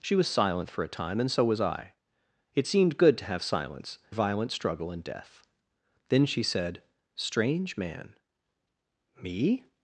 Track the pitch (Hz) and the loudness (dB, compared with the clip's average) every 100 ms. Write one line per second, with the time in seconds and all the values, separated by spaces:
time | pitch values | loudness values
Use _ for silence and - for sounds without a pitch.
0 | - 196 175 - 101 90 85 - 80 - | 2 2 4 2 2 2 -4 -6 -6 -4
1 | 85 104 127 - 117 110 95 - - _ | -4 -2 0 2 2 2 0 -2 -10 _
2 | _ _ _ _ _ - 139 202 180 143 | _ _ _ _ _ -2 2 4 4 6
3 | 170 127 - 90 - 85 67 69 - - | 6 6 -4 -6 -2 -4 -4 -10 -14 -18
4 | _ 107 101 101 123 - - 80 82 87 | _ -2 0 0 -2 -2 -4 -4 -6 -8
5 | 82 50 - - _ _ _ _ _ _ | -10 -12 -14 -20 _ _ _ _ _ _
6 | _ 127 139 - 110 101 87 87 _ _ | _ 4 4 0 -2 -2 -4 -6 _ _
7 | _ - - - 110 165 185 - 87 85 | _ -10 -2 0 0 0 -4 -6 -6 -8
8 | 92 - _ _ _ _ _ _ _ _ | -14 -20 _ _ _ _ _ _ _ _
9 | _ _ 92 90 156 254 _ _ | _ _ -8 -2 0 0 _ _